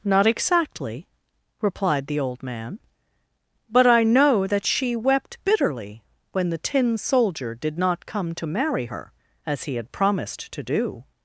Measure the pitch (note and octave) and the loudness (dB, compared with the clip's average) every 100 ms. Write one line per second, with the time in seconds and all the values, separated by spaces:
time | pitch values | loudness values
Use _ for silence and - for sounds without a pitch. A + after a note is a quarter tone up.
0 | G3+ G3 G#3 A3+ - F4 D#4 - B2+ A#2+ | 4 4 4 2 2 2 0 -6 -6 -6
1 | - _ _ _ _ _ G#3 - F#3 C#3+ | -12 _ _ _ _ _ -4 0 0 0
2 | C#3 D3 C3 B2+ C3 A#2 A2+ G3 _ _ | -2 -2 -2 -6 -8 -6 -8 -10 _ _
3 | _ _ _ _ _ _ _ A#3 B3 A#3 | _ _ _ _ _ _ _ 4 6 6
4 | A3+ A#3+ D4 A3 F#3+ G3+ - - B3 A#3 | 6 6 6 4 2 0 0 -2 -2 -2
5 | A#3+ C4+ _ - - G#4+ A#3 B2+ G#2 A2 | 0 0 _ -6 0 2 2 -2 -8 -12
6 | _ _ _ F#3+ F3+ E3 - C#4 B3 A3+ | _ _ _ -2 0 -2 -2 0 2 0
7 | - B3+ A3 D#3 A#2+ A#2 D#3 D#3 F#3 F3 | 0 2 2 -2 -8 -4 -4 0 -2 -2
8 | - G#3+ E3+ E3 D#3 F3 D#4 G3+ A#2 G2+ | -4 -6 -4 -6 -4 -2 -2 -2 -4 -8
9 | A1 _ _ _ - C#3+ - A#2+ A#2 - | -10 _ _ _ -6 -6 -4 -6 -8 -2
10 | G3 G3 G#2 - - - A#2+ D#3 A3+ A2 | 0 0 -6 -10 -12 -10 -4 -2 -2 -8
11 | - _ | -18 _